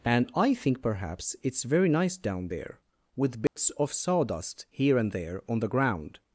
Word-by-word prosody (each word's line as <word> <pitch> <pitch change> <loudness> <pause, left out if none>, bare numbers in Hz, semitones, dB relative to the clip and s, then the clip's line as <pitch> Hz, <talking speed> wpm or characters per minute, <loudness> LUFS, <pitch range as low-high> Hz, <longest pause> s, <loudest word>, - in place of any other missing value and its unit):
And 120 +1 +3
I 260 +4 +5
think 135 - 0
perhaps 95 -6 -3
it's 130 0 -1
very 165 +9 +4
nice 180 +4 +2
down 90 - -5
there - - -9 0.4
with 130 -4 -1
bits 150 +1 +2
of 145 -1 -2
sawdust 175 -9 -1
here 135 -1 +3
and 110 -4 0
there 90 +1 -6
on 115 -1 0
the 115 - 0
ground. 120 - 0
125 Hz, 180 wpm, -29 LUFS, 105-150 Hz, 0.4 s, I